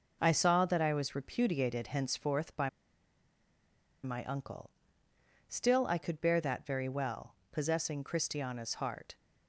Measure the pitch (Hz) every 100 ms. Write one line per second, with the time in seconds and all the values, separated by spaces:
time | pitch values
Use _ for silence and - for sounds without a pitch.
0 | _ _ 160 156 180 175 180 175 156 147
1 | 139 139 - - 240 143 127 120 117 143
2 | 135 - 147 143 160 - 135 _ _ _
3 | _ _ _ _ _ _ _ _ _ _
4 | 131 123 - 139 - - - _ _ _
5 | _ _ _ _ _ - 240 254 254 170
6 | - 160 170 170 156 123 - 131 131 135
7 | 131 110 120 _ _ - 147 160 - 147
8 | 139 165 - 147 131 123 117 - 131 110
9 | - - _ _